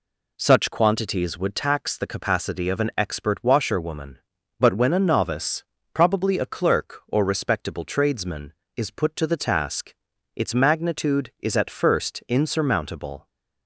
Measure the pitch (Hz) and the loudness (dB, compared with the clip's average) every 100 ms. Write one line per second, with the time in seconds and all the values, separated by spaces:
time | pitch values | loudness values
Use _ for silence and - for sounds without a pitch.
0 | _ _ _ - - 185 - - 107 110 | _ _ _ -6 4 4 4 2 2 2
1 | 107 95 87 85 95 - 143 143 - - | -2 -2 -2 -2 -4 -2 -2 -2 -4 -8
2 | - 98 - 92 - 87 90 92 110 - | -6 -6 -2 -2 -2 -2 -2 0 -2 -2
3 | 104 - 110 101 120 143 - 98 82 76 | -4 -2 -2 0 2 2 2 -2 -2 -8
4 | 69 65 _ _ _ _ 123 101 127 180 | -10 -16 _ _ _ _ 2 4 2 2
5 | 190 127 87 78 - - _ _ _ - | 4 4 2 -2 -6 -10 _ _ _ 2
6 | 170 185 190 190 - - 175 90 - - | 2 4 0 0 -4 0 2 2 0 -20
7 | _ 107 95 95 - 110 - 85 80 - | _ 0 2 0 -2 -2 -2 -6 -4 0
8 | 147 123 90 76 73 _ _ - 110 - | 0 0 -6 -6 -10 _ _ -8 -8 -2
9 | 151 - 156 160 - 85 71 - - _ | -4 -2 -2 0 0 0 0 -8 -12 _
10 | _ _ _ - 110 123 139 160 170 - | _ _ _ -6 -2 2 2 2 -2 -2
11 | 151 139 131 _ 110 110 - - 165 85 | 0 0 -2 _ -2 0 -2 0 2 2
12 | - - - 123 151 - 147 95 69 80 | -2 -10 -2 0 0 0 0 -2 -2 -8
13 | 73 69 _ _ _ _ | -8 -10 _ _ _ _